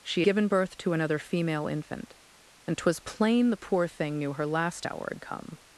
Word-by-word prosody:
"She 180 - 0
given 205 +2 +4
birth 190 -2 +2
to 180 - -1
another 155 -2 +1
female 160 -2 -1
infant, 150 0 -7 0.5
and 165 - -1
'twas 175 -3 +1
plain 235 +2 +3
the 215 - 0
poor 180 -2 +1
thing 150 -3 -4
knew 140 -1 -2
her 150 +1 -2
last 165 +3 -1
hour - - -5
had - - -9
come. - - -11
170 Hz, 200 wpm, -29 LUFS, 155-195 Hz, 0.5 s, given